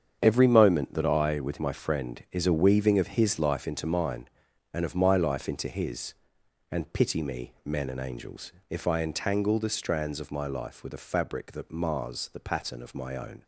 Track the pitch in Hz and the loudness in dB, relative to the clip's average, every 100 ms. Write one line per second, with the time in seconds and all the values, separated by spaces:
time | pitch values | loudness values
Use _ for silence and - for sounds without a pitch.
0 | _ _ 110 117 127 117 107 82 69 - | _ _ 4 6 8 8 8 6 0 -2
1 | 76 76 76 76 67 71 76 71 - 73 | 2 2 2 0 -4 -2 -4 -4 -2 -2
2 | 62 57 - 90 87 80 95 104 104 101 | -2 -10 -6 0 2 6 6 6 4 4
3 | 85 - 107 - 76 71 - 76 80 87 | 2 2 2 2 0 0 -4 -4 -2 0
4 | 80 60 60 _ _ _ _ 82 85 90 | -2 -4 -12 _ _ _ _ -4 -2 2
5 | 95 95 80 67 - 71 82 98 78 58 | 4 4 2 -2 -4 -6 -6 -4 -6 -6
6 | - - _ _ _ _ _ 87 78 - | -12 -16 _ _ _ _ _ -6 -6 -2
7 | - 82 73 64 62 _ - 76 67 65 | 0 0 -4 -6 -10 _ -6 -4 -4 -6
8 | 65 60 55 50 - - _ 87 - 82 | -8 -8 -12 -14 -16 -18 _ -4 -2 0
9 | 80 76 101 101 101 107 107 - - 80 | -2 -4 -2 0 0 0 -2 -4 -2 -2
10 | 76 73 71 73 71 65 60 - - 69 | -2 -6 -6 -6 -4 -6 -8 -10 -12 -12
11 | - 87 85 64 - 76 - 82 82 73 | -4 -2 -2 -6 -10 -12 -10 -4 -2 -2
12 | 60 60 - - - 85 - - 123 - | -6 -10 -10 -12 -4 -4 -4 -12 -12 -10
13 | - 131 107 107 | -8 -8 -10 -14